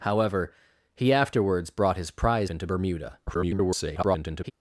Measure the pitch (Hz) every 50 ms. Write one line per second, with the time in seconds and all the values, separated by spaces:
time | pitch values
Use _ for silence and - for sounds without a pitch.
0 | - 104 104 107 110 107 98 95 87 - _ _ _ _ _ _ _ _ _ -
1 | 127 127 135 139 135 - - 123 101 98 92 87 85 - _ - 101 95 92 95
2 | 87 - _ - - 117 117 110 101 90 85 85 92 85 95 92 92 92 90 80
3 | 71 - - _ _ - - 85 87 87 101 98 98 90 90 - - 73 76 82
4 | 92 98 92 82 78 - 78 78 92 - _ _